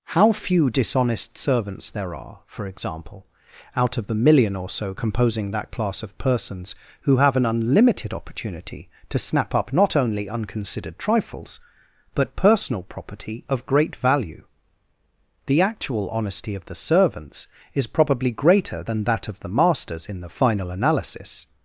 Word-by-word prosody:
How 210 +6 +4
few 180 -8 +1
dishonest 125 -1 +2
servants 115 -8 +1
there 95 -5 -6
are, - - -15
for 105 - -10
example, 95 -1 -9 0.5
out 125 0 0
of 110 -4 -4
the 115 - -3
million 120 -3 +4
or 90 -1 -7
so 95 -3 -1
composing 110 -1 -1
that 105 -1 -6
class 105 -3 -2
of 105 -2 -12
persons 100 -8 -1 0.3
who 135 -2 +3
have 140 -1 +4
an 130 - +3
unlimited 115 - +2
opportunity - - -9 0.2
to - - -1
snap - - +1
up - - -1
not 200 -5 +3
only 105 -7 -1
unconsidered 110 -2 -4
trifles, 220 +1 -2 0.5
but - - -2
personal 195 - +3
property 110 +4 -12
of 130 -2 -3
great 145 +3 +1
value. 125 - -1 1.0
The 145 +6 +3
actual 135 - -1
honesty 105 -1 -1
of 90 - -12
the - - -9
servants 75 -1 +2 0.3
is 135 -4 0
probably 135 -5 +1
greater 150 - +2
than 110 +3 -4
that 115 -2 0
of 105 -1 -9
the - - -10
masters 120 - +1
in 95 -3 -9
the 85 - -12
final 100 -4 0
analysis. 90 +2 +1
115 Hz, 150 wpm, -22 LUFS, 100-140 Hz, 1.0 s, How